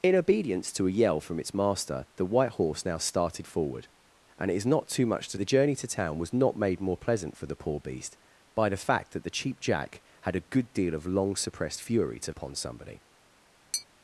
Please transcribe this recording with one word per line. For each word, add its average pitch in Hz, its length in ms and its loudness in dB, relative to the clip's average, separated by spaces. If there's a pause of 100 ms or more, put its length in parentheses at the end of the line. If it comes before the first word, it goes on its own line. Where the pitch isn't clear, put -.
In 185 120 6
obedience 170 580 2
to 98 140 2
a 95 40 4
yell 95 280 4
from 82 200 -4
its - 140 -6
master, 98 600 0
the 95 100 0
white 120 280 2
horse 80 320 0
now 85 120 -2
started 82 480 -2
forward, 73 420 -4 (520)
and 92 100 0
it 87 60 2
is 101 100 -2
not 139 220 2
too - 180 2
much 107 240 -2
to - 80 -8
the 98 80 -2
journey 139 300 4
to - 120 -8
town 80 300 -2
was 85 160 -4
not 127 240 4
made 98 240 2
more 92 160 0
pleasant 101 400 -2
for - 80 -8
the 71 100 -6
poor 76 240 -4
beast 65 380 -10 (380)
by 110 140 2
the 98 120 -2
fact - 300 0
that - 140 -8
the - 120 -6
Cheap - 240 -6
Jack 80 400 -2 (220)
had 92 120 -2
a 90 120 -4
good 123 260 0
deal 87 220 0
of 78 100 -6
long 98 300 0
suppressed - 480 -6
fury 85 380 0
to - 100 -8
upon 71 260 -10
somebody. - 460 -10 (1040)